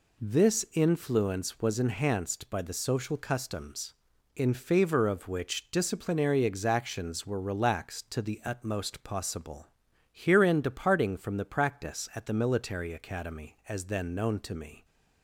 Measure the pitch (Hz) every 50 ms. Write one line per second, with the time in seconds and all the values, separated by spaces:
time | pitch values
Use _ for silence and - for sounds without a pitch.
0 | _ _ _ _ 117 104 107 147 202 220 214 - - _ - 165 156 165 170 -
1 | - - 123 110 104 98 92 92 90 - - _ - 113 107 117 123 123 104 104
2 | 147 147 123 98 85 - - - - _ - 98 90 87 87 - - - 127 127
3 | 127 - 156 139 - - 139 131 131 - - 85 71 73 71 - - - _ _
4 | _ _ _ _ _ _ _ - 135 123 123 127 - - 170 185 196 170 160 131
5 | 110 104 98 90 - - 92 90 87 - - - - _ - 175 180 - - -
6 | - - 175 156 147 143 143 135 123 110 92 95 101 113 113 120 123 - - -
7 | 87 82 82 - - 98 101 95 92 101 101 101 117 120 107 82 - - - -
8 | - _ - 120 104 110 107 - - 120 120 120 - 107 107 101 95 - - -
9 | _ - 104 95 90 - - 95 80 80 73 - - _ _ _ _ _ _ _
10 | _ _ _ - - 165 180 208 196 180 170 156 135 143 127 - - 190 190 175
11 | 131 98 95 92 - 104 101 101 98 - - 147 143 143 - - - 78 - -
12 | - - - 110 - - 110 110 117 123 127 120 - - 98 87 85 85 82 80
13 | - - 95 87 85 82 80 78 76 - _ _ _ - 107 98 87 95 104 95
14 | 90 87 87 95 107 113 107 98 - - 101 80 76 - - - _ _ _ _
15 | _ _ _ _